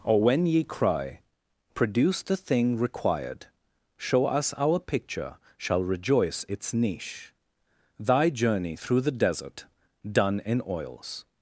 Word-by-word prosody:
Or 110 -1 +4
when 130 +10 +4
ye 160 -1 +3
cry 70 - -2 0.5
"Produce 120 - +2
the 190 - 0
thing 120 -9 +1
required, 120 +1 -2 0.5
"Show 130 +1 +2
us 145 +1 0
our 155 +5 +2
picture - - -6 0.2
shall 90 0 0
rejoice 90 -1 +1
its 100 +3 -5
niche, 115 -7 -3 0.7
"Thy 130 +9 +4
Journey 110 - 0
through 125 +10 0
the 150 +3 0
Desert 125 - -2 0.4
done 100 -1 +2
in 120 +3 0
oils!" 80 -9 -8
120 Hz, 125 wpm, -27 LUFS, 100-140 Hz, 0.7 s, Or